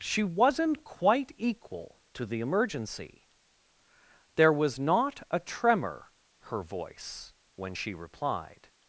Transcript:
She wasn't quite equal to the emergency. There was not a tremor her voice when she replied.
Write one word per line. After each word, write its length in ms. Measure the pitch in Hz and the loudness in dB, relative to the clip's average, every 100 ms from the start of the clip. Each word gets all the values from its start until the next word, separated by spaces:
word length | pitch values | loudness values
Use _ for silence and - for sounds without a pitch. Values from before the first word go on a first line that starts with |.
She 220 | - - | 0 0
wasn't 600 | 208 170 254 277 320 302 | 0 4 4 6 2 0
quite 520 | - - 180 254 269 - | -6 2 4 4 0 -2
equal 640 | 240 214 - 87 - - _ | -2 -2 -8 -10 -10 -18 _
to 100 | - | -8
the 160 | 110 113 | -4 -2
emergency. 880 | 120 190 240 139 110 - 82 - _ _ _ _ _ _ _ _ _ - _ - | 0 0 0 -2 -6 -8 -12 -16 _ _ _ _ _ _ _ _ _ -20 _ 4
There 160 | 160 | 6
was 280 | 147 151 120 | 6 0 0
not 480 | 139 190 285 - - | 0 2 0 -6 -6
a 80 | 175 | -6
tremor 720 | - - 233 220 98 67 - _ _ _ | -4 0 2 4 0 -8 -16 _ _ _
her 200 | - 110 | -8 -6
voice 720 | 82 95 80 - - - - _ _ - | -4 -8 -8 -10 -14 -14 -18 _ _ -10
when 180 | 95 | -8
she 220 | 90 110 | -6 -8
replied. 760 | 87 85 - 143 98 80 - - _ | -8 -12 -6 -4 -4 -6 -20 -20 _